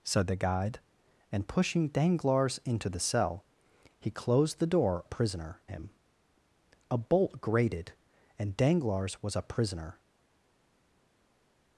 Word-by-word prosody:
said 105 Hz, -3 st, +2 dB
the 95 Hz, +1 st, -1 dB
guide, 95 Hz, +2 st, -1 dB, 0.5 s
and 100 Hz, -1 st, -3 dB
pushing 180 Hz, -3 st, +2 dB
Danglars 135 Hz, -3 st, +2 dB
into 110 Hz, -5 st, -2 dB
the 90 Hz, -2 st, -7 dB
cell, 85 Hz, -, +1 dB, 0.5 s
he -, -, -4 dB
closed 145 Hz, +6 st, +2 dB
the 165 Hz, -, +2 dB
door 160 Hz, -, +2 dB
prisoner 95 Hz, -10 st, -4 dB
him. -, -, -12 dB, 1.0 s
A 125 Hz, -, +2 dB
bolt 135 Hz, +4 st, +2 dB
grated 110 Hz, -6 st, 0 dB, 0.5 s
and 100 Hz, -1 st, -5 dB
Danglars 105 Hz, -, +1 dB
was 105 Hz, -1 st, -5 dB
a -, -, -1 dB
prisoner. 95 Hz, -10 st, -4 dB
115 Hz, 115 wpm, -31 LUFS, 95-145 Hz, 1.0 s, said